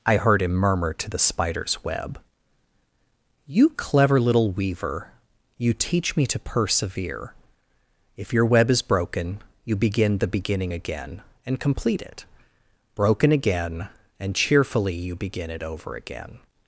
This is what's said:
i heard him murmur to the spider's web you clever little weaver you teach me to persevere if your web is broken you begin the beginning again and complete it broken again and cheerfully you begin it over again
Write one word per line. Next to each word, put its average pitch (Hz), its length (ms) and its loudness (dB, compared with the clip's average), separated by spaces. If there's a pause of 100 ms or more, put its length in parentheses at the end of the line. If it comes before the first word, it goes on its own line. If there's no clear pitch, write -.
i 113 120 4
heard 101 240 4
him 90 120 0
murmur 92 400 0
to - 160 -10
the - 100 -6
spider's - 640 -2
web - 360 -8 (1300)
you 208 240 4
clever 139 500 4
little 117 320 4
weaver 90 600 -4 (460)
you 120 160 0
teach - 420 -2
me 147 120 4
to - 120 -4
persevere 95 960 -4 (840)
if - 160 -8
your 117 120 6
web 117 260 6
is 123 100 4
broken 90 600 -2 (220)
you 110 120 -2
begin 107 420 2
the 98 100 0
beginning 95 460 -4
again 80 520 -8 (220)
and 127 140 -4
complete - 420 0
it - 240 -16 (680)
broken 110 380 2
again 87 560 -2 (300)
and 98 160 -4
cheerfully 120 600 2
you 87 200 -6
begin 87 360 -8
it 82 120 -8
over 80 320 -8
again - 440 -14 (280)